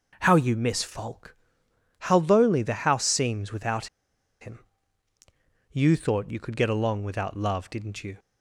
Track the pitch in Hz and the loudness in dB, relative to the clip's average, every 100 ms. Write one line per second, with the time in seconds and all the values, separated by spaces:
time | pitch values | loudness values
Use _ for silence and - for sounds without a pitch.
0 | _ _ 180 170 123 113 120 - - - | _ _ 4 4 4 0 -2 -4 -8 -10
1 | 120 - - _ _ _ _ _ _ _ | -12 -14 -20 _ _ _ _ _ _ _
2 | - 185 160 208 240 151 110 107 151 135 | 2 4 6 6 6 2 0 -2 0 0
3 | - - 123 107 101 113 113 113 - _ | 0 0 -2 -2 -6 -6 -4 -4 -8 _
4 | _ _ _ _ - 117 _ _ _ _ | _ _ _ _ -20 -20 _ _ _ _
5 | _ _ _ _ _ _ _ 131 147 160 | _ _ _ _ _ _ _ 2 2 4
6 | - 104 101 113 - 110 113 107 113 104 | 2 -2 -2 -10 -8 -2 0 2 0 -2
7 | 101 98 98 - 104 95 - 113 107 104 | -4 -4 -6 -2 -2 -2 -6 -10 -10 -10
8 | 104 95 _ _ | -12 -14 _ _